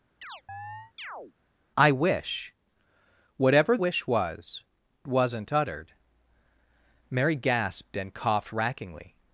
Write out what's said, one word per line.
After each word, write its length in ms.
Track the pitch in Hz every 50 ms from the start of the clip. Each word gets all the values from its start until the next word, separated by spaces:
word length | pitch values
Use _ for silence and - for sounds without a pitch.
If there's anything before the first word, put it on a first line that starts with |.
| _ _ _ _ - 784 807 - _ - 807 807 831 855 855 880 906 906 _ - - - - - - - _ _ _ _ _ _ _ _ _
I 140 | 139 143 151
wish" 640 | 139 127 151 185 135 82 - - - - - - _ _ _ _ _ _ _ _ _ _ _ _ _ _ _ _ _
Whatever 400 | - 131 131 135 147 156 226 240
wish 300 | 233 180 175 170 - -
was, 580 | - 123 107 92 82 85 82 - - - - _ _ _ _ _ _ _ _ _
wasn't 460 | 139 127 131 127 123 120 113 104 -
uttered. 400 | 147 151 151 107 80 76 82 - _ _ _ _ _ _ _ _ _ _ _ _ _ _ _ _ _ _ _ _ _ _ _ _
Mary 260 | 131 123 135 160 160
gasped 640 | 131 - 131 123 117 107 95 - - - _ - 101
and 160 | 95 98 _
coughed 360 | - - 113 107 104 - -
rackingly. 640 | 113 110 110 120 135 - 107 90 80 76 - - _ _ _ _